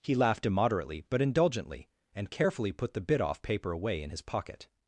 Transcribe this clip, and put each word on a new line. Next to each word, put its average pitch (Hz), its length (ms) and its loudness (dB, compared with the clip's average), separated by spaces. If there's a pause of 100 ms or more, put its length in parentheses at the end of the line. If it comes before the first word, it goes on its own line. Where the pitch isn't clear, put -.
He 139 120 2
laughed 120 300 4
immoderately 95 640 2
but 127 120 2
indulgently 131 680 0 (280)
and 101 160 -6
carefully 156 400 0
put - 220 -6
the 101 80 -4
bit 143 200 2
off 73 200 -2
paper 101 300 -2
away 85 300 -2
in 76 80 -8
his - 140 -8
pocket. - 480 -8 (180)